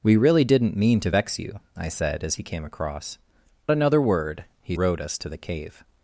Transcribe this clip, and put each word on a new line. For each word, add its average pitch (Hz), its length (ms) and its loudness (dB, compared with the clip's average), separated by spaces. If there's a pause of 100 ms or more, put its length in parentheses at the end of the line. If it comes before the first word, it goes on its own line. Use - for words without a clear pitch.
"We 110 140 6
really 151 260 4
didn't 127 320 4
mean 110 260 4
to 90 100 -2
vex 98 300 0
you," - 200 -12 (160)
I 85 140 -6
said, 78 340 -4
as 82 120 -4
he - 80 -12
came 80 200 -8
across. 76 540 -8 (540)
"Another 147 300 2
word," 82 440 0 (160)
he 87 160 -6
rowed 90 220 0
us - 180 -8
to - 100 -10
the 73 100 -10
cave. - 460 -10 (200)